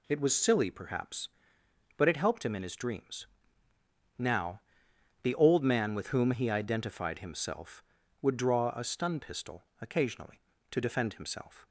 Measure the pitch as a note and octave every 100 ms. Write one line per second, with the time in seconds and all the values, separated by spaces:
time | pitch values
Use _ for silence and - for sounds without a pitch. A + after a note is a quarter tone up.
0 | _ D3 C#3+ - - G#3+ G2 - F#2 F#2
1 | - - - _ _ _ _ _ _ -
2 | D3 D3 G3+ A#3 A#2+ G#2 F#2 - B2 G#2
3 | - - - _ _ _ _ _ _ _
4 | _ - B2 A2+ F2 G2+ _ _ _ _
5 | _ _ B2 B2 D#3 E3+ C3+ A#2+ G#2+ G#2
6 | - C3 B2 B2 A#2+ G#2+ G#2 A2+ G#2 -
7 | F2 E2 F#2 D#2 - D2+ E2 - _ _
8 | _ _ C#3 B2 B2+ B2 A#2+ A#2+ A#2+ -
9 | F3 E3 - - - E2+ _ _ - F3
10 | C3 - - - _ _ _ - A#2 -
11 | A2+ - D#2 - - - -